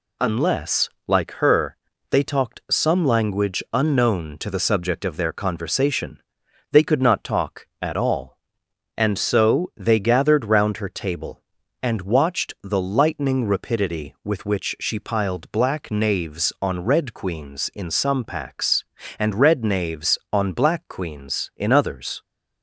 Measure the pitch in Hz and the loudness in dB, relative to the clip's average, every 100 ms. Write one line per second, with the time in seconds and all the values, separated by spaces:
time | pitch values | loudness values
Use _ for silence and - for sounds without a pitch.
0 | _ _ 120 110 170 107 76 - - _ | _ _ -2 0 0 -2 -4 -4 -4 _
1 | - 95 87 - 147 95 73 _ _ _ | 0 0 0 0 2 2 0 _ _ _
2 | _ 139 139 143 127 - - - 156 185 | _ 0 0 -2 -2 -6 -6 -2 2 2
3 | 156 117 107 98 101 95 - 123 156 135 | 4 2 2 0 -2 -2 -4 0 2 4
4 | 120 95 78 76 104 90 - 101 87 82 | 2 2 -4 -8 -6 -4 0 0 0 -2
5 | 95 80 85 - 98 85 80 - 143 - | -4 -2 -4 0 -4 -2 -6 0 0 0
6 | 76 73 _ _ _ _ _ 147 151 143 | -6 -12 _ _ _ _ _ 4 6 4
7 | 127 104 - 101 80 - - _ 87 87 | 4 2 2 -2 -2 -8 -20 _ -4 -2
8 | 123 80 64 _ _ _ _ _ _ - | 0 -2 -6 _ _ _ _ _ _ -2
9 | 110 101 - 120 110 135 180 - 98 113 | 0 0 0 4 4 2 -2 -4 0 2
10 | 104 123 139 151 107 107 107 104 101 - | 4 2 4 2 4 4 4 0 -6 -4
11 | 101 85 76 - _ _ _ _ 123 113 | -4 -4 -6 -10 _ _ _ _ -2 -2
12 | 90 120 165 - - - 98 98 92 107 | 2 2 2 -2 -8 -10 -2 -2 0 2
13 | 156 - 139 131 110 98 - 113 95 82 | 2 0 -2 0 0 -2 0 -2 0 -2
14 | 71 _ 104 101 101 101 - - - 104 | -8 _ -6 -4 -2 -2 -2 -6 -6 -6
15 | - 113 101 92 - 107 127 151 - 104 | -2 -2 0 -2 -4 0 0 -2 -2 0
16 | 110 98 80 76 - - 95 90 92 151 | 2 0 -2 -4 -6 -2 -2 -2 2 0
17 | 135 - 95 82 71 69 - 107 87 - | 0 -6 -4 -4 -8 -8 -8 -6 -4 -2
18 | 139 135 113 85 65 - - - _ _ | -2 -2 -4 -8 -8 -8 -4 -4 _ _
19 | - - 107 101 143 151 110 95 85 80 | -18 -4 -2 4 4 4 0 0 -2 -4
20 | 78 - _ 104 98 85 143 170 _ - | -4 -4 _ 0 0 2 0 0 _ -8
21 | 85 71 69 - - _ 104 139 92 67 | -6 -8 -10 -10 -10 _ 2 4 2 -6
22 | - - _ _ _ _ | -12 -12 _ _ _ _